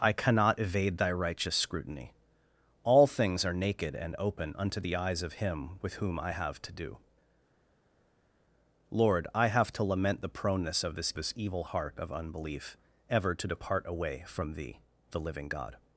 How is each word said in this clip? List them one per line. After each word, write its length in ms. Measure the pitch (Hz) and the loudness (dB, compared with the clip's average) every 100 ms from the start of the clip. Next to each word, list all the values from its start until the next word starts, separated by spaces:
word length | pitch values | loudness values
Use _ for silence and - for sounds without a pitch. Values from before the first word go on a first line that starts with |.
I 100 | 110 | 2
cannot 460 | 104 - 113 107 110 | 2 4 6 6 4
evade 380 | 104 98 98 85 | 0 2 0 2
Thy 140 | 92 | 0
righteous 440 | 90 85 85 87 | 0 -2 -2 -2
scrutiny; 580 | - - 85 67 73 60 _ _ _ _ _ _ _ | -2 -2 -4 -6 -10 -12 _ _ _ _ _ _ _
all 220 | 117 131 | 8 10
things 400 | 143 - 104 90 | 10 6 2 4
are 80 | 92 | 0
naked 420 | 87 98 101 80 | 2 0 0 -4
and 200 | 67 82 - | -4 -6 -2
open 380 | 101 92 80 - | -2 -2 -6 -2
unto 220 | 98 104 | -2 -2
the 160 | 92 | -2
eyes 260 | 87 92 85 | 0 0 -2
of 120 | 85 | -4
Him 440 | - 101 80 69 92 | -2 -2 -2 -6 -6
with 120 | 95 | -8
whom 240 | - 101 82 | -4 -2 -2
I 120 | 90 | -4
have 320 | 87 78 71 | -4 -6 -6
to 100 | - | -14
do! 280 | 85 71 52 _ _ _ _ _ _ _ _ _ _ _ _ _ _ _ _ _ _ _ | -10 -10 -10 _ _ _ _ _ _ _ _ _ _ _ _ _ _ _ _ _ _ _
Lord, 380 | 110 113 90 78 | 4 4 4 0
I 140 | 110 113 | 2 2
have 240 | 117 107 | 4 2
to 100 | - | 0
lament 380 | 101 95 98 - | 0 2 2 0
the 80 | 92 | -6
proneness 520 | - 104 95 82 - | -4 0 0 0 -2
of 140 | 87 76 | -4 -4
this 160 | 82 | -6
this 160 | - 80 - | -4 -8 -6
evil 260 | 104 92 | -4 -4
heart 340 | 80 92 76 - | -4 -4 -4 -6
of 140 | 82 | -8
unbelief 640 | 73 80 80 78 69 - - _ _ _ | -6 -6 -6 -6 -8 -10 -18 _ _ _
ever 260 | 117 92 | 0 2
to 120 | 87 95 | -2 -4
depart 380 | 85 - 95 87 | -6 -2 -2 -2
away 380 | 85 82 67 - | -4 -4 -4 -8
from 280 | - 78 | -6 -6
Thee, 260 | 78 67 53 _ _ _ | -6 -10 -12 _ _ _
the 100 | 82 | -6
living 260 | 80 73 71 | -6 -6 -10
God. 300 | 73 60 - _ | -10 -10 -12 _